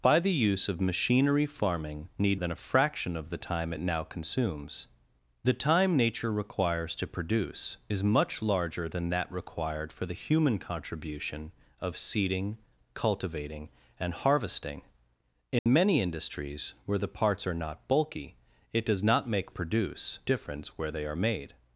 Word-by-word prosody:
By 155 - +7
the 195 +3 +2
use 105 - +3
of 95 -3 -3
machinery 130 +10 +4
farming 85 - -3
need 100 -2 +2
than 90 -2 -2
a - - -6
fraction 90 -1 +1
of 80 0 -8
the 85 - -4
time 85 -1 -3
it 80 - -5
now 85 -2 -1
consumes; 80 - -2 0.5
the 130 - +4
time 170 +4 +4
nature 115 -2 +2
requires 85 -5 -1
to - - -3
produce 95 +4 -1
is 100 -2 -1
much 105 +1 +3
larger 85 -5 0
than 85 -1 -3
that 90 +1 -1
required 80 -3 -5
for - - -7
the 90 +1 -6
human 155 -8 +3
contribution 75 -1 -6 0.3
of - - -4
seeding, 100 +1 +3 0.4
cultivating, 75 +1 -3 0.3
and 90 0 -2
harvesting; 135 - 0 0.7
in 120 -1 +3
many 180 - +6
industries 75 -4 -3
where 100 0 0
the - - -2
parts 105 -4 0
are 90 - 0
not 80 -1 -7
bulky 130 - 0 0.4
it 115 0 +2
does 105 -4 +2
not 110 +3 +4
make 105 -5 -2
produce 95 +4 -1
difference 75 +1 -3
where 80 -1 -3
they 75 -2 -4
are 75 +1 -4
made. 95 -7 -1
90 Hz, 155 wpm, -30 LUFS, 80-115 Hz, 0.7 s, By